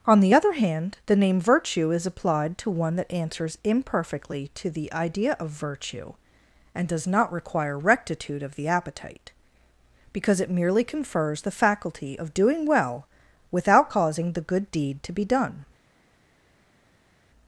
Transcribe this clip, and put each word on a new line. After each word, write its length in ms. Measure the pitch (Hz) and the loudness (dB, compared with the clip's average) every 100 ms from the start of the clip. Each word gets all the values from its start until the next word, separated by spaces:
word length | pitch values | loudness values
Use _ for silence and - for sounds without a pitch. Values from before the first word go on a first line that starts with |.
On 140 | - 214 | 6 6
the 160 | 190 | 8
other 200 | 269 415 | 6 6
hand, 420 | 320 196 160 175 - - | 2 0 0 -6 -10 0
the 100 | 202 | 4
name 260 | 196 185 | 4 2
virtue 500 | 175 302 - - 160 | 4 4 2 -2 0
is 140 | 170 180 | 0 -2
applied 500 | - 185 156 151 185 | -4 -2 0 -2 -6
to 120 | 220 | -4
one 260 | 170 160 170 | -2 -2 -4
that 160 | - | -4
answers 460 | 180 160 - 160 - | -6 -6 -6 -8 -4
imperfectly 840 | 208 226 - 190 165 151 - 143 139 | 0 0 0 -4 -2 -8 -8 -10 -10
to 160 | - 185 | -8 -6
the 220 | 156 147 | -6 -6
idea 420 | 160 165 180 240 - | -4 -4 -2 -4 -4
of 120 | 160 | -8
virtue, 640 | 147 147 139 - 120 - - _ _ _ _ _ | -8 -8 -8 -12 -12 -14 -18 _ _ _ _ _
and 140 | - 175 | -6 -4
does 180 | 165 180 | -4 0
not 260 | 196 226 | 0 0
require 460 | 170 - 165 147 143 | -4 -4 -4 -4 -2
rectitude 640 | 170 254 - 160 - 143 | 2 2 0 -8 -6 -8
of 140 | 139 143 | -8 -6
the 100 | 147 | 0
appetite: 680 | 175 - - - - - _ _ _ _ _ _ _ _ | 0 -2 -14 -18 -18 -20 _ _ _ _ _ _ _ _
because 260 | 202 208 190 | -2 2 2
it 100 | 180 | 2
merely 340 | 180 175 208 | 0 2 2
confers 580 | 240 302 269 175 156 151 | 0 -4 -4 -2 -2 -2
the 100 | 151 | -6
faculty 680 | - 214 208 175 - 139 139 | 2 2 2 -6 -8 -10 -8
of 160 | 160 | -6
doing 320 | 180 214 330 | 2 2 2
well 440 | 302 277 127 120 - _ _ _ _ | 2 2 2 -6 -14 _ _ _ _
without 400 | 180 202 208 294 | -2 6 6 6
causing 460 | 214 160 156 175 | 0 0 0 -4
the 80 | 170 | -4
good 280 | 156 180 202 | -2 -2 -2
deed 320 | 160 143 139 | -4 -4 -6
to 100 | - | -8
be 100 | 175 | -6
done. 420 | 202 269 160 - 139 _ _ _ _ _ _ _ _ _ _ _ _ _ _ _ _ _ | 0 0 0 -6 -18 _ _ _ _ _ _ _ _ _ _ _ _ _ _ _ _ _